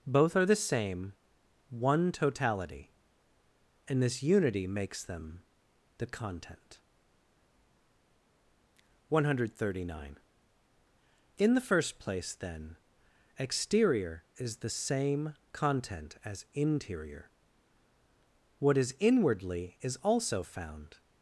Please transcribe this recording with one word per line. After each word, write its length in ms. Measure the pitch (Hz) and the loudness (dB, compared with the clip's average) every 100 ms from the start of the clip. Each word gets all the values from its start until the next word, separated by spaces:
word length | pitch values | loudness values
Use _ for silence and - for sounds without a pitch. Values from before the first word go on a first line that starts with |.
Both 300 | - 135 160 | 4 4 6
are 120 | 190 185 | 4 4
the 80 | |
same 580 | 214 - 127 101 90 95 - _ _ _ _ _ | 4 2 -2 -2 -4 -8 -12 _ _ _ _ _
one 420 | 120 127 151 180 | -2 2 4 2
totality, 800 | 165 143 131 127 101 85 69 - _ _ _ _ _ _ _ _ _ - | 2 -2 2 0 0 -4 -10 -18 _ _ _ _ _ _ _ _ _ -4
and 140 | 131 | 0
this 220 | 127 - | 0 0
unity 420 | 139 202 147 98 | 4 6 6 0
makes 380 | 92 101 98 - | -2 -4 -4 -6
them 400 | - 85 80 85 _ _ _ _ _ - | -10 -10 -10 -14 _ _ _ _ _ -10
the 80 | 117 | -10
content. 720 | - 110 87 - 85 _ - _ _ _ _ _ _ _ _ _ _ _ _ _ _ _ _ _ _ _ _ _ _ _ | -6 -8 -8 -12 -20 _ -20 _ _ _ _ _ _ _ _ _ _ _ _ _ _ _ _ _ _ _ _ _ _ _
One 160 | 156 | 2
hundred 280 | 147 131 117 | 2 0 -2
thirty 340 | - 107 92 87 | -2 -4 -2 -6
nine. 300 | 78 71 73 _ _ _ _ _ _ _ _ _ _ _ - | -8 -12 -16 _ _ _ _ _ _ _ _ _ _ _ 2
In 160 | 208 | 4
the 80 | 254 | 4
first 380 | - 180 - - | 4 2 2 -6
place 340 | - 92 - | -6 -6 -6
then, 440 | - 92 80 78 80 _ _ _ _ _ - | -8 -8 -8 -12 -16 _ _ _ _ _ -10
Exterior 840 | 131 - - 214 214 117 87 82 _ - | -6 -4 2 4 4 2 -2 -8 _ -10
is 200 | 123 107 | -8 -6
the 120 | - | -8
same 640 | - - 135 143 143 156 147 _ | -6 -2 0 0 0 -4 -10 _
content 640 | - 151 135 - 87 78 - | -4 0 0 -2 -10 -12 -14
as 220 | 110 98 - | -12 -12 -10
Interior. 760 | 143 147 147 - 82 78 73 - _ _ _ _ _ _ _ _ _ _ _ _ _ | -2 0 0 -4 -8 -8 -14 -18 _ _ _ _ _ _ _ _ _ _ _ _ _
What 180 | 139 135 | 4 4
is 160 | 127 - | 2 2
inwardly 800 | 214 254 165 101 92 87 90 _ | 4 6 4 2 -2 -6 -6 _
is 160 | 131 127 | -8 -2
also 460 | 202 233 226 101 | 0 0 0 -4
found 540 | 87 - 80 76 76 - _ _ | -4 -10 -10 -12 -16 -20 _ _